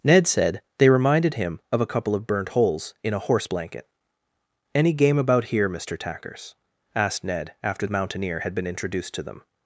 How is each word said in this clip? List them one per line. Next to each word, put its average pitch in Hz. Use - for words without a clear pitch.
Ned 170
said 90
they 135
reminded 139
him 87
of 117
a 120
couple 107
of 104
burnt 101
holes 107
in 107
a 101
horse 117
blanket. -
"Any 160
game 143
about 127
here, 104
Mister 85
Tackers?" -
asked 104
Ned 87
after 101
mountaineer 95
had 92
been 92
introduced 90
to 80
them. 60